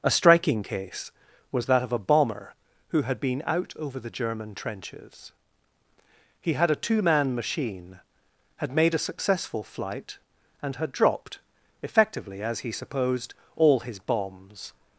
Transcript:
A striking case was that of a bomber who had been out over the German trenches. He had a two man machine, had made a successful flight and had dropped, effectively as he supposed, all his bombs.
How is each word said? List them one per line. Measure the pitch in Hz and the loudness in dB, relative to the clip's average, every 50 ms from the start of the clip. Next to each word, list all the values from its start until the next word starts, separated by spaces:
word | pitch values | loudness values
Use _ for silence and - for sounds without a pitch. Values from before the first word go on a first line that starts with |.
| - | 2
A | 135 | 2
striking | - - - 175 165 170 - 156 120 107 | 0 6 8 8 8 8 6 0 0 0
case | 98 - 110 95 98 95 - - - - _ _ _ _ _ _ _ _ | -2 -4 -6 -6 -6 -8 -10 -12 -12 -14 _ _ _ _ _ _ _ _
was | - 123 117 | -4 -2 2
that | - 127 127 | 4 2 2
of | 127 135 | 2 0
a | 123 113 | -4 -4
bomber | 95 - 147 156 143 113 104 104 101 - - _ _ _ _ _ _ _ | 2 4 4 4 4 2 0 -8 -10 -16 -20 _ _ _ _ _ _ _
who | - 156 | 0 0
had | 127 120 131 113 | 0 0 -2 -2
been | - 131 127 135 156 | 0 0 0 0 -2
out | - 156 175 190 - - - | -2 -2 -2 -2 -6 -8 -8
over | 160 139 123 131 | -8 -6 -6 -8
the | 110 117 | -10 -8
German | 95 - 120 113 113 110 107 107 101 | -6 -4 -2 -2 -2 -4 -6 -10 -10
trenches. | - - 123 107 98 92 - - - 110 107 - - - - _ _ _ _ _ _ _ _ _ _ _ _ _ _ _ _ _ _ _ _ _ _ | -8 -6 -6 -8 -6 -10 -12 -14 -14 -16 -18 -20 -20 -20 -20 _ _ _ _ _ _ _ _ _ _ _ _ _ _ _ _ _ _ _ _ _ _
He | _ 175 143 | _ -2 2
had | 131 170 170 | 2 2 2
a | 151 | 2
two | - - - 220 220 | -2 0 0 0 2
man | 190 170 156 147 143 135 123 | 4 4 4 4 2 2 -2
machine, | 120 113 - - 170 139 113 98 92 87 90 95 95 _ _ _ _ _ _ _ _ _ _ _ - | -2 -4 -4 -4 -4 -4 -4 -4 -8 -12 -14 -18 -20 _ _ _ _ _ _ _ _ _ _ _ -6
had | 156 131 | -6 -2
made | 131 156 160 165 160 | 2 2 2 2 2
a | 156 | 0
successful | - - - - - - 190 170 - - - 110 | -4 -4 -8 -4 0 0 0 0 0 -6 -6 -6
flight | 104 - - - 110 95 101 131 - - - - _ _ _ _ _ _ _ _ | -6 -6 -8 -6 -6 -4 -6 -8 -10 -14 -18 -20 _ _ _ _ _ _ _ _
and | - 139 131 | -6 -6 -4
had | - 156 143 | -4 -6 -6
dropped, | - - 226 151 107 - _ - - - _ _ _ _ _ _ _ _ | 0 4 4 4 4 2 _ -14 -20 -20 _ _ _ _ _ _ _ _
effectively | - 147 - 220 214 - - - 87 98 95 98 | -10 2 4 4 4 4 0 -10 -8 -8 -8 -6
as | 104 113 117 - | -4 -4 -4 -4
he | - 117 | -6 -6
supposed, | 107 - 123 _ - 139 127 127 127 123 - - - _ _ _ _ | -6 -6 -10 _ -2 0 0 0 0 -2 -4 -8 -16 _ _ _ _
all | - 160 151 139 117 | 4 6 6 6 4
his | - 123 107 95 | 0 -6 -10 -8
bombs. | _ - 123 107 98 98 95 92 95 98 107 - - - _ _ _ _ _ | _ -2 0 0 0 -6 -8 -14 -20 -20 -18 -16 -16 -16 _ _ _ _ _